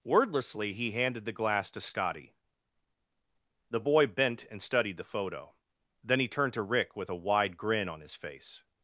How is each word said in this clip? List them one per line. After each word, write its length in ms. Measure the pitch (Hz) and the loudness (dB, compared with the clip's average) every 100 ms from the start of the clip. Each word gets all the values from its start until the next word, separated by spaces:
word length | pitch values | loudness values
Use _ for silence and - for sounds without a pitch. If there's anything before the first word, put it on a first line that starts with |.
Wordlessly 680 | 117 175 254 143 120 107 104 | 6 4 6 0 -2 -4 -4
he 180 | 98 120 | -2 -4
handed 340 | 110 127 120 | 0 0 -2
the 60 | 107 | -6
glass 380 | 107 110 104 92 | -2 0 0 -2
to 100 | - | -10
Scotty. 520 | - - 90 78 67 _ _ _ _ _ _ _ _ _ _ _ _ _ _ | -8 -4 -4 -4 -14 _ _ _ _ _ _ _ _ _ _ _ _ _ _
The 100 | 117 | -2
boy 280 | 120 151 139 | 4 4 4
bent 380 | 95 131 117 - | 4 0 0 -10
and 120 | 104 | -12
studied 360 | - 123 107 87 | 0 0 0 -6
the 60 | |
photo, 500 | 85 107 95 76 71 _ _ _ _ _ | -8 -6 -4 -6 -12 _ _ _ _ _
then 160 | 117 131 | 0 2
he 80 | 123 | 2
turned 260 | - 135 | 0 0
to 80 | 113 | 0
Rick 340 | 98 120 - | 2 2 0
with 160 | - 92 | -4 -4
a 40 | |
wide 420 | 87 90 104 101 85 | -4 2 4 2 0
grin 320 | 110 110 92 | 0 0 0
on 120 | 80 | -6
his 140 | 76 | -12
face. 480 | - 78 69 - - _ _ | -12 -12 -12 -16 -18 _ _